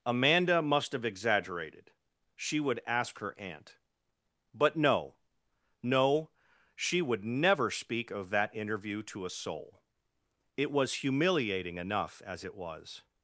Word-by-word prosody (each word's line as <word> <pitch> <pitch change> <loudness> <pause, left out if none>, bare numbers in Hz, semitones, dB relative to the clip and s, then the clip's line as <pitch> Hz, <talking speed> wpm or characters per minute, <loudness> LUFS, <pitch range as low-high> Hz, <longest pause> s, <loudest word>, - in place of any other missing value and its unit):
Amanda 165 +8 +5
must 145 -1 +1
have 130 -4 -4
exaggerated 100 -5 -2 0.4
she 150 - -2
would 135 -5 -1
ask 120 0 -1
her 100 -2 -7
aunt; 90 -7 -13 0.8
but - - +3
no, - - +2 0.7
no 135 +5 +3 0.4
she 175 +1 +1
would 115 - -2
never 145 - +3
speak 115 -1 -4
of 100 -2 -8
that 105 +1 +1
interview 105 0 -5
to 105 -2 -10
a - - -6
soul. - - -9 0.7
It 140 +1 -1
was 135 -3 +1
humiliating 135 - +1
enough 95 +4 -4
as - - -10
it - - -10
was.... - - -12
120 Hz, 130 wpm, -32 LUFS, 105-145 Hz, 0.8 s, Amanda